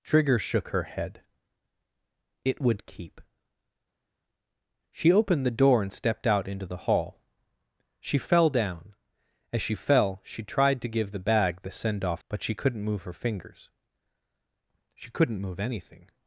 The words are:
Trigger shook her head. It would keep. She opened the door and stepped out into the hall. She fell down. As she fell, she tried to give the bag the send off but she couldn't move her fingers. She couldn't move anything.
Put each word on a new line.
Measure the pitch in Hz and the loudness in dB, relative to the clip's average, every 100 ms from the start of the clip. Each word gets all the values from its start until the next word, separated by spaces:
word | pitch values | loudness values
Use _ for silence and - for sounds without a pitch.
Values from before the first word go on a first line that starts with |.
Trigger | - 156 143 120 | 4 2 4 0
shook | - 107 - | 2 -2 0
her | 95 | -4
head. | 82 - 87 - _ _ _ _ _ _ _ _ _ _ _ _ | -4 -6 -8 -10 _ _ _ _ _ _ _ _ _ _ _ _
It | 135 - | -4 0
would | 127 104 | 0 0
keep. | - - 85 - - _ _ _ _ _ _ _ _ _ _ _ _ _ _ _ _ | -6 -14 -14 -16 -20 _ _ _ _ _ _ _ _ _ _ _ _ _ _ _ _
She | - 160 | 2 4
opened | 190 - 156 | 4 4 0
the | 127 | 0
door | 117 135 120 | 4 6 6
and | 98 | 2
stepped | - 117 107 120 | -2 -2 0 2
out | 104 98 | 2 0
into | 98 92 | -8 -6
the | 92 - | -6 0
hall. | 101 82 _ _ _ _ _ _ _ _ _ | 0 0 _ _ _ _ _ _ _ _ _
She | - 139 | -4 -4
fell | - 170 165 | 2 4 4
down. | 127 101 87 95 _ _ _ _ _ _ | 2 -2 -6 -14 _ _ _ _ _ _
As | 117 | -6
she | - | -4
fell, | 107 - 139 101 92 | -6 2 2 2 -4
she | - - | -12 -12
tried | 104 - 139 131 | -6 0 2 0
to | 117 | -2
give | 113 101 | -4 -4
the | 98 95 | -4 2
bag | 110 92 85 | 2 2 -2
the | 95 | -12
send | - 113 104 | -6 -4 -2
off | 92 85 _ | -2 -4 _
but | 104 | -8
she | - | -6
couldn't | 110 139 117 | -2 -2 -2
move | 104 104 | -4 -4
her | 92 | -6
fingers. | 87 120 101 - - - _ _ _ _ _ _ _ _ _ _ _ _ | -6 -4 -6 -10 -20 -20 _ _ _ _ _ _ _ _ _ _ _ _
She | _ - | _ -16
couldn't | - 151 104 | -2 -2 0
move | 95 90 | -6 -4
anything. | 110 110 _ 92 92 _ | -6 -6 _ -20 -20 _